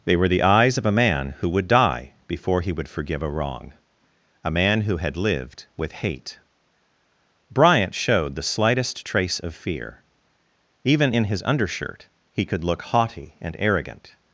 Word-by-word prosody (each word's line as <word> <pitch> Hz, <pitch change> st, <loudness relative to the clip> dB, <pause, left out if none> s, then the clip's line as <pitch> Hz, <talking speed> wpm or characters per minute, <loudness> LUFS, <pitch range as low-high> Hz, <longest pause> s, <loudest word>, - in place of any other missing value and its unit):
They 90 Hz, -, +4 dB
were 90 Hz, +2 st, +3 dB
the 90 Hz, 0 st, +2 dB
eyes 110 Hz, +7 st, +6 dB
of -, -, -3 dB
a 105 Hz, -, +3 dB
man 80 Hz, -, +2 dB
who 90 Hz, -, -2 dB
would 95 Hz, +1 st, -1 dB
die -, -, +3 dB
before 90 Hz, -1 st, -1 dB
he 90 Hz, -, -4 dB
would 85 Hz, -, -6 dB
forgive -, -, -6 dB
a 80 Hz, -, -3 dB
wrong; 70 Hz, -4 st, -7 dB, 0.7 s
a 80 Hz, -, -3 dB
man 100 Hz, +6 st, +3 dB
who 105 Hz, -4 st, -1 dB
had 80 Hz, -3 st, -4 dB
lived 90 Hz, -9 st, -3 dB
with -, -, -5 dB
hate. -, -, -7 dB, 1.1 s
Bryant -, -, +5 dB
showed 70 Hz, -2 st, 0 dB
the -, -, -6 dB
slightest 120 Hz, +3 st, 0 dB
trace 90 Hz, -1 st, 0 dB
of 85 Hz, -2 st, -9 dB
fear. 80 Hz, -, -8 dB, 0.8 s
Even 145 Hz, -1 st, +3 dB
in 115 Hz, -2 st, +2 dB
his 100 Hz, -4 st, -3 dB
undershirt -, -, -3 dB, 0.2 s
he -, -, -2 dB
could -, -, -4 dB
look 85 Hz, -1 st, -2 dB
haughty 115 Hz, -1 st, -1 dB
and 80 Hz, -2 st, -8 dB
arrogant. 100 Hz, -6 st, -2 dB
90 Hz, 165 wpm, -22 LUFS, 85-110 Hz, 1.1 s, eyes